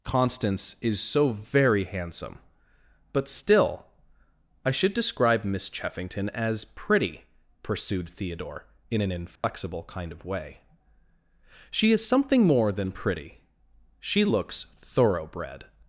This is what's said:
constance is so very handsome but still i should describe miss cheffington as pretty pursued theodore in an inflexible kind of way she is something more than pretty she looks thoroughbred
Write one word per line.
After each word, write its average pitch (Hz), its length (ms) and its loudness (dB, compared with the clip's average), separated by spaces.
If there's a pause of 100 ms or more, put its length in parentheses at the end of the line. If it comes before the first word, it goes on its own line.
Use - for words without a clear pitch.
constance 117 760 0
is 110 180 0
so 147 300 2
very 110 560 2
handsome 85 540 -8 (720)
but 139 140 0
still - 580 2 (760)
i 135 80 0
should 190 220 0
describe 117 500 2
miss 98 260 -2
cheffington 95 600 -6
as 113 360 -4
pretty 135 580 -2 (400)
pursued 95 460 -2
theodore 82 560 -10 (240)
in 110 120 0
an 98 100 -2
inflexible 87 720 -6
kind 85 280 -10
of 82 140 -18
way 87 340 -8 (1080)
she 220 220 2
is 220 160 4
something 262 380 4
more 120 260 6
than 95 200 -2
pretty 82 480 -6 (600)
she - 260 0
looks 110 400 -2 (100)
thoroughbred 82 920 -2 (220)